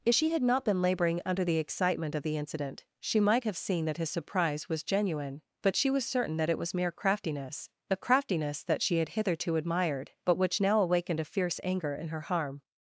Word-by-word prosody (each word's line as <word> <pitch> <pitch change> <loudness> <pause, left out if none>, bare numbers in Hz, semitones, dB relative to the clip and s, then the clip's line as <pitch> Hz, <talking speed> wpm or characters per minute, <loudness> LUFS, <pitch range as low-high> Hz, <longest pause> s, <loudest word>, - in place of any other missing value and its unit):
If 235 +1 +5
she 315 +6 +5
had 325 -4 0
not 250 +2 +3
been 200 -5 +2
laboring 175 -2 +2
under 185 0 +1
the 165 -2 +2
excitement 160 0 -1
of 150 - -2
the 155 0 -2
incident 150 -2 -6
she 220 - +1
might 215 +4 +4
have 215 -6 -2
seen 175 -3 -1
that 155 - -1
his 165 -2 -2
surprise 165 -2 -1
was 160 -1 -2
genuine, 155 -8 -1 0.2
but 195 -2 +2
she 270 - +3
was 270 -3 +1
certain 245 -12 -1
that 160 0 +1
it 165 - +1
was 170 +2 -4
mere 180 -1 0
craftiness 160 -7 -2 0.2
a 195 - +3
craftiness 180 - +1
that - - 0
she 170 - +3
had 165 - 0
hitherto 180 -6 0
admired, 160 -4 -1
but 175 -1 +4
which 185 +1 +1
now 205 +2 +4
awakened 175 -3 +1
a 160 - -1
fierce 180 +1 -2
anger 180 -6 -1
in 160 +1 -7
her 160 -1 -4
harm. 150 -5 -3
175 Hz, 220 wpm, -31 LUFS, 155-195 Hz, 0.2 s, If